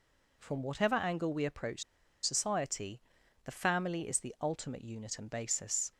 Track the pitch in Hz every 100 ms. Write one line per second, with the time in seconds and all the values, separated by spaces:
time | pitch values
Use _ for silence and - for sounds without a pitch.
0 | _ _ _ _ - 139 131 139 214 247
1 | 180 175 165 151 143 - 117 - - _
2 | _ _ - - 214 196 135 - 101 113
3 | _ _ _ _ - - 185 180 180 170
4 | - - 127 - 151 160 - 123 117 113
5 | 107 - 107 117 117 - 101 - -